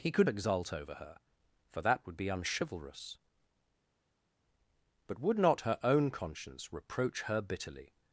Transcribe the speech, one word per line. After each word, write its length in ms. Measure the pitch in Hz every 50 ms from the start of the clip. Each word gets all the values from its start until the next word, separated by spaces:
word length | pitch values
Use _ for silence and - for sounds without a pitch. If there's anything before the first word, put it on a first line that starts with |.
He 100 | - 165
could 160 | 160 - 196
exult 460 | 156 107 101 90 117 95 90 87 -
over 220 | 87 76 73 73 73
her, 240 | - 76 73 82 - _ _ _ _ _ _ _ _ _ _
for 140 | - -
that 240 | 80 107 127 - _
would 100 | - 87
be 140 | 82 98 98
unchivalrous; 880 | 95 92 87 - - - 175 156 98 85 73 69 - - - - - _ _ _ _ _ _ _ _ _ _ _ _ _ _ _ _ _ _ _ _ _ _ _ _ _ _ _ _ _ _ _ _ _ _ _ _ _ _
but 120 | - 98 95
would 180 | 131 196 233
not 320 | 214 190 165 143 - - 117
her 100 | 107 -
own 260 | - 123 139 151 147 135
conscience 640 | - - 92 80 78 - - - 65 65 - -
reproach 480 | - 73 _ - - - 127 123 - -
her 200 | - - 107 110
bitterly? 500 | 104 95 95 - - - 69 67 67 - _ _ _ _